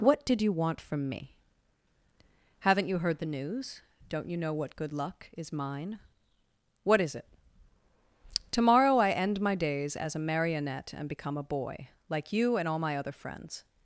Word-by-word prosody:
"What 285 +5 +6
did 250 -4 +3
you 215 -1 +4
want 165 -3 -1
from 145 -2 -4
me?" 135 +1 -8 1.3
"Haven't 195 -1 +5
you 190 - 0
heard 170 -3 0
the - - -4
news? 155 - -6 0.3
Don't 155 -2 -4
you 175 - -4
know 160 -2 -2
what 150 -3 -4
good 155 -2 -6
luck 145 +4 -6
is 165 -2 -9
mine?" 145 +8 -6 0.8
"What 215 +1 +7
is 165 -6 0
it?" - - -11 1.2
"Tomorrow 250 +3 +7
I 205 -5 +6
end 195 +3 +1
my 205 0 +2
days 145 -5 -1
as 160 -1 -5
a - - -3
Marionette 160 -3 -1
and 150 - -8
become 145 -1 -6
a 145 - -5
boy, 140 -2 -6 0.2
like 155 +2 -4
you 235 +2 +3
and 165 - 0
all 160 0 0
my 155 -3 -1
other 140 0 -5
friends." - - -11
160 Hz, 180 wpm, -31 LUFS, 145-200 Hz, 1.3 s, What